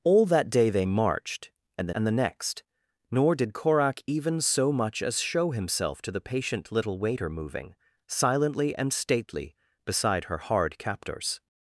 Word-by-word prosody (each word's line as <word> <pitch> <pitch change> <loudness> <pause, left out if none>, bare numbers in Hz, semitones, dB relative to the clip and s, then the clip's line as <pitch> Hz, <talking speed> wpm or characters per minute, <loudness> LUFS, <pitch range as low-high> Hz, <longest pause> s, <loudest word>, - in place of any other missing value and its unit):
All 205 +6 +7
that 165 -6 +3
day 115 -3 +5
they 100 -3 +1
marched, 100 -3 -1 0.3
and 95 - -3
the 90 - -4
and 110 0 0
the - - +2
next, 125 +2 -1 0.5
nor 140 +8 +4
did 125 -7 -2
Korak 145 -3 +2
even 155 +3 -1
so 140 -1 +4
much 115 -4 -1
as 115 - 0
show 170 -2 0
himself 95 -7 -2
to - - -6
the - - -5
patient 130 -3 -4
little 110 -4 -1
waiter 110 -5 -2
moving, 80 -3 -9 0.3
silently 145 +2 +2
and 135 +1 -2
stately, 115 -3 -1 0.3
beside - - +1
her - - -5
hard - - 0
captors. - - -5
125 Hz, 165 wpm, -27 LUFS, 110-145 Hz, 0.5 s, All